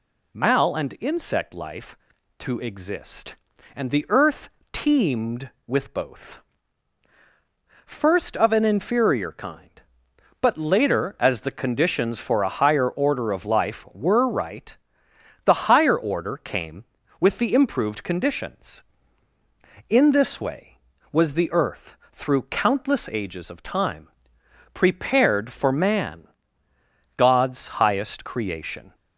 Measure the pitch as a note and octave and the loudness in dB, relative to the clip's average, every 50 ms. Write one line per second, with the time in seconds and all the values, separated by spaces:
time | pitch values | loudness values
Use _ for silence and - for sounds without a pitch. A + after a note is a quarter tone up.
0 | _ _ _ _ _ _ _ G#2 C3 G3+ B3+ G#3 C#3 - C3+ D3+ D3 B2 - - | _ _ _ _ _ _ _ 0 2 2 4 4 2 2 0 -2 -4 -4 -6 -6
1 | - C#4 E4 E4+ - - C3+ F#2 E2 _ - F2 D#2+ D#2 D#2 F#2+ - - - _ | -6 -4 -4 -4 -4 -2 -4 -4 -4 _ -10 -12 -10 -10 -10 -14 -14 -16 -20 _
2 | _ _ _ _ _ _ _ _ - C3+ B2 G#2+ B2 A#2 G2+ F#2+ F2+ G2 G2+ D2+ | _ _ _ _ _ _ _ _ -8 -6 -6 -6 -6 -10 -10 -10 -10 -10 -10 -10
3 | - - - - - - - _ _ _ _ _ - - - A#2+ C3+ B2 C3 D3 | -10 -12 -14 -12 -14 -16 -18 _ _ _ _ _ -20 -20 -10 -8 -6 -2 -2 -2
4 | - - G3+ B3+ D4 D4+ - - - - _ _ _ _ - - - D4 D4 C#4+ | 0 2 2 4 4 4 0 -2 -16 -20 _ _ _ _ -10 -2 2 2 4 4
5 | A3 D3+ B2+ A2+ A2+ A#2 A#2 B2 C3+ B2 _ _ _ - B2+ C3+ - - _ G2 | 4 2 0 -2 -2 -4 -6 -8 -10 -14 _ _ _ -2 -2 -2 -2 -2 _ -6
6 | E2 C#2 - - - - - - _ _ _ _ _ _ _ _ _ _ _ _ | -6 -6 -12 -20 -20 -20 -20 -20 _ _ _ _ _ _ _ _ _ _ _ _
7 | _ _ _ _ _ _ _ _ _ _ _ _ _ _ _ _ _ _ - - | _ _ _ _ _ _ _ _ _ _ _ _ _ _ _ _ _ _ -6 0
8 | - D4+ E4+ F4+ - - - - A3 A3 A3 A3 A3 G#3+ G#3 G3+ - - A#3+ A#3+ | 2 4 4 2 0 -4 0 2 2 4 4 2 2 2 0 0 -2 -2 0 2
9 | A#3 G3 C#3+ A2+ F#2+ E2 - - - F#2 D#2+ D#2+ - _ _ - _ _ _ _ | 2 2 2 0 -2 -6 -8 -10 -12 -12 -12 -14 -20 _ _ -20 _ _ _ _
10 | _ _ _ _ _ _ _ _ - B3 - D#3 D#3 D3+ F3+ A3 C#4 B3+ D3 A2 | _ _ _ _ _ _ _ _ 0 0 0 0 0 2 2 2 4 4 2 0
11 | B2+ F#3 - - A#2 C3+ B2+ A2+ - C3+ - - - B2+ A#2+ A#2+ - - - - | 0 -2 -4 2 2 2 2 0 -6 -10 -8 -4 -4 -2 0 0 0 0 0 -2
12 | B2 A2+ A#2 - - - B2 G#2 G2 F#2+ - - C#3 C#3+ D#3 C#3+ B2+ B2+ - - | -2 -2 -4 -8 -4 -2 0 0 0 -2 0 2 2 4 4 4 2 0 0 0
13 | C#3+ C#3+ D3 B2+ A#2+ A2 G2 F#2 F2 G#2+ A2+ G#2+ F2 G2 A2+ - - - - F#2 | 0 0 0 0 -2 -2 -2 -4 -2 0 2 2 2 0 -4 -10 -18 -20 -14 -4
14 | A#2 E3+ G#3 A#3 C4 B3+ F#3 G#2+ E2+ D#2+ F#2+ A2+ _ - - _ _ _ _ _ | 0 2 2 2 2 0 0 -2 -4 -4 -10 -14 _ -18 -20 _ _ _ _ _
15 | _ _ _ _ _ - _ _ _ - F3 - - - A#3 C#4+ D#4+ C#4+ F#3 - | _ _ _ _ _ -20 _ _ _ 4 4 4 6 4 6 6 6 4 2 2
16 | A2 G#2+ F#2+ F2 E2+ G2 B2+ - _ - - F#2+ E2 D#2+ D#2 F#2+ - _ _ _ | 0 -2 -4 -4 -4 -6 -10 -10 _ -8 -6 -6 -6 -6 -12 -16 -18 _ _ _
17 | _ _ _ _ E3 G3 - - A#3+ G#3+ F#3 C4+ C#4 - - C3 A2 G#2+ G#2+ - | _ _ _ _ 2 2 2 2 -2 2 4 4 4 4 2 -2 -2 -2 -4 -6
18 | - - E3+ F3 G3 G3 - - - D2 B1 _ - - - - _ _ _ _ | -6 -4 -4 -2 -2 -2 -4 -4 -10 -10 -12 _ -20 -20 -20 -20 _ _ _ _
19 | _ _ _ _ _ _ _ _ _ _ _ _ _ _ - - - _ G#3 B3 | _ _ _ _ _ _ _ _ _ _ _ _ _ _ -20 -20 -6 _ 4 6
20 | C#4+ D4+ C4 C#4+ C#4 - - - G#2+ F2 C#2+ - - - _ _ _ _ _ _ | 6 6 6 4 2 0 -2 -6 -6 -6 -6 -8 -18 -20 _ _ _ _ _ _
21 | _ _ - D#3 E3 D3+ C#3 D#3+ F3 - - F3 C#3+ F#2+ - - _ - - _ | _ _ 2 2 2 2 2 -2 -2 0 0 0 0 0 -4 -12 _ -20 -20 _
22 | _ _ _ - - - C#3+ C3+ - _ - - - G#3 C4+ C4 _ C4+ C#4+ - | _ _ _ -10 -2 0 0 0 0 _ -8 -2 0 0 0 0 _ -2 -2 -2
23 | - - - G#2+ G2+ F#2 F#2 F2+ E2 - F2 - _ - - F#3+ G3 C#3 D#2+ D2+ | -2 -6 -6 -6 -6 -6 -10 -12 -12 -12 -16 -16 _ -8 -4 -2 -2 -2 -4 -8
24 | D#2 _ _ _ _ _ _ _ _ _ _ _ _ _ _ - - F#3+ F#3 - | -16 _ _ _ _ _ _ _ _ _ _ _ _ _ _ 0 0 0 0 -2
25 | - - - C4+ A#3+ C#3+ G#2+ G2+ A2 A#2+ - - - C3+ C3 C#3+ F3+ G3+ G#3+ G#3 | -6 0 2 2 4 4 2 0 -2 -6 -8 -2 0 0 2 2 0 0 0 -2
26 | C#3+ E2+ D#2 E2+ D#2+ _ _ _ _ _ _ _ _ _ _ _ _ _ _ _ | -4 -6 -10 -14 -20 _ _ _ _ _ _ _ _ _ _ _ _ _ _ _
27 | _ _ _ - B2 B2+ B2+ B2 C3 C3 B2+ - - - - - A2 G#2+ G2+ G2 | _ _ _ 4 4 6 6 4 2 0 -2 -10 -14 -12 0 2 2 2 2 0
28 | G#2+ - - - - - - B2+ A2 F#2+ E2 D#2+ E2 - - - - F#2+ _ _ | -4 -6 -10 -12 -14 -8 -6 -6 -4 -4 -6 -6 -8 -10 -12 -12 -16 -20 _ _
29 | _ _ _ | _ _ _